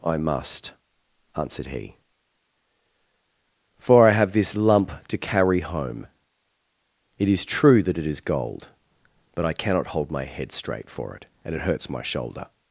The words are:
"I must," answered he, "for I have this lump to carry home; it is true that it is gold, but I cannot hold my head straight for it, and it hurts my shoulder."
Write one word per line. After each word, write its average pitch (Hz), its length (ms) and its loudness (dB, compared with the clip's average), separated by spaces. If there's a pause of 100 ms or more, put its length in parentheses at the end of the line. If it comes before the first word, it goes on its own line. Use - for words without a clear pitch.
"I 82 140 0
must," - 560 -4 (640)
answered 71 320 -6
he, 58 300 -12 (1800)
"for 120 280 8
I 110 40 8
have 104 220 2
this 104 220 0
lump 104 360 4 (160)
to 101 100 -4
carry 92 420 0
home; 67 480 -6 (1080)
it 101 120 2
is 98 160 2
true 127 380 6
that 80 140 -2
it 78 100 -4
is 76 140 -4
gold, 58 480 -6 (680)
but 85 100 -2
I 80 100 -2
cannot 92 360 -2
hold 78 220 -4
my 69 140 -6
head 67 260 -10
straight - 380 -6
for 50 260 -10
it, - 120 -20 (180)
and 80 100 -6
it 73 80 -6
hurts 92 260 -2
my 65 140 -8
shoulder." - 440 -6 (240)